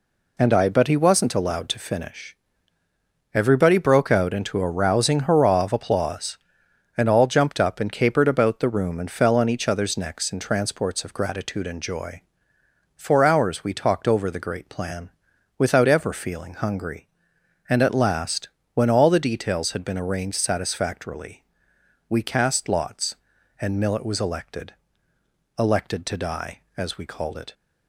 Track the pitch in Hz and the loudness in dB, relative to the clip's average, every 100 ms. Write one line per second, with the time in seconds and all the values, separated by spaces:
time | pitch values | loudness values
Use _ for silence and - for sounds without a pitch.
0 | _ _ _ - 123 107 98 113 123 151 | _ _ _ 0 4 4 4 2 2 4
1 | 165 190 123 104 90 85 85 - - 90 | 4 2 0 -2 -2 -4 -6 -10 -6 -8
2 | - - - _ _ _ _ _ _ _ | -8 -16 -20 _ _ _ _ _ _ _
3 | _ _ _ 110 107 131 160 190 139 135 | _ _ _ 0 4 6 6 6 6 4
4 | - 107 90 101 104 101 90 85 98 107 | 6 2 2 -2 -4 -2 -2 0 2 2
5 | 120 147 135 160 123 92 95 120 - 95 | 2 0 2 4 6 4 2 -4 0 0
6 | 78 87 - - _ _ _ _ _ - | 0 -6 -12 -14 _ _ _ _ _ -2
7 | 113 110 127 143 143 - 92 - 104 - | 2 4 4 2 0 0 0 0 -6 0
8 | 120 147 143 131 113 - 123 110 90 85 | 2 2 2 2 0 0 -2 0 -2 -4
9 | 90 - 117 117 117 117 - 101 101 - | -8 0 2 4 2 0 -2 -2 -2 -4
10 | 82 - - 92 - 104 101 - 98 - | -6 -6 -8 -8 -4 -4 -4 -4 -6 -6
11 | - - 98 95 - 104 90 85 87 85 | -10 -6 -6 -6 -8 -8 -8 -8 -8 -8
12 | 87 87 _ _ _ _ _ _ _ _ | -8 -14 _ _ _ _ _ _ _ _
13 | - 143 143 160 104 82 101 95 120 95 | 2 6 6 4 2 -2 -6 -2 0 0
14 | - 110 98 87 87 87 - - 87 87 | 2 0 0 -6 -8 -10 -10 -10 -8 -8
15 | 90 _ _ _ _ _ 131 135 123 156 | -12 _ _ _ _ _ 4 4 6 2
16 | 101 - - 85 85 87 107 98 87 76 | 0 -8 -8 -8 -12 -6 -4 -4 -8 -12
17 | _ _ _ _ _ _ - 123 127 131 | _ _ _ _ _ _ -2 2 2 2
18 | 113 82 85 - - _ _ - 120 117 | 0 0 -4 -8 -10 _ _ 0 4 6
19 | 156 175 139 113 - 87 82 98 90 92 | 6 4 0 -4 -4 -4 -4 -6 -6 -6
20 | 90 95 95 - - 90 90 - 87 85 | -4 -4 -4 -6 -4 -2 -4 -4 -4 -4
21 | - 71 - - _ _ _ _ _ _ | -12 -12 -14 -18 _ _ _ _ _ _
22 | _ 113 - 127 127 - - 90 - - | _ -2 0 0 0 -2 -2 -4 -4 -8
23 | - - _ _ _ _ 104 98 104 104 | -10 -10 _ _ _ _ -4 -2 -2 -2
24 | 117 101 98 82 - - - _ _ _ | -4 -4 -4 -4 -10 -14 -14 _ _ _
25 | _ _ _ _ _ - 110 104 - 92 | _ _ _ _ _ -2 0 0 -2 -8
26 | 87 92 87 82 82 - _ - 90 - | -6 -6 -6 -6 -10 -14 _ -10 -8 -8
27 | 85 - 78 82 82 _ _ _ | -14 -8 -8 -8 -16 _ _ _